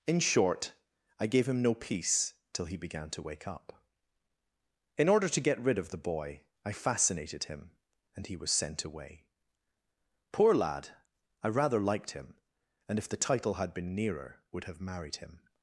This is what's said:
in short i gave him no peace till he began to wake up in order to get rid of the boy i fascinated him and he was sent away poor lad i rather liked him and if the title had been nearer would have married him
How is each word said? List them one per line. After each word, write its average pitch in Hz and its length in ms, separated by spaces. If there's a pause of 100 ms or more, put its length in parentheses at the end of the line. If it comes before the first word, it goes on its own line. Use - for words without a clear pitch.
in 170 120
short - 540 (460)
i 110 80
gave 123 200
him 127 140
no 120 120
peace - 600 (200)
till 90 120
he 85 120
began 80 340
to - 100
wake 78 260
up - 360 (1120)
in 151 120
order 196 200
to - 120
get 135 180
rid 120 200
of 87 100
the 92 80
boy 78 460 (220)
i 104 80
fascinated 85 720
him 76 260 (440)
and 95 120
he 92 100
was 78 140
sent - 340
away 76 400 (1040)
poor 214 240
lad 76 340 (540)
i 110 60
rather 123 300
liked 101 320
him 67 240 (520)
and 107 120
if - 100
the - 80
title 113 380
had 92 180
been 90 220
nearer 87 560
would 90 140
have 87 160
married 90 360
him - 240 (220)